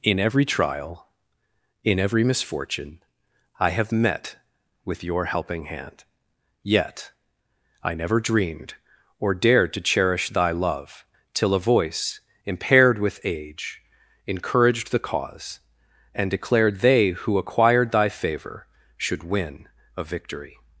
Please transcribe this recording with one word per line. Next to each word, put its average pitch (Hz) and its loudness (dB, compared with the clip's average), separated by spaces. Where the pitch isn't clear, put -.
In 98 2
every 117 2
trial, 76 -4
in 98 2
every 107 2
misfortune, 80 -4
I 90 2
have 101 -2
met 113 -2
with 90 -6
your 87 -2
helping 85 -6
hand; - -14
yet 101 0
I 85 -2
never 85 0
dreamed 85 -2
or 98 0
dared 110 4
to 98 -6
cherish 92 0
thy 87 2
love 85 -4
till 101 2
a 95 2
voice 95 0
impaired 123 6
with 101 -2
age 76 -8
encouraged 117 0
the - 0
cause, - -8
and 98 -2
declared 101 2
they 120 4
who 98 -2
acquired 117 2
thy 107 2
favor - -8
should 80 -6
win 85 -6
a 85 -6
victory. 78 -10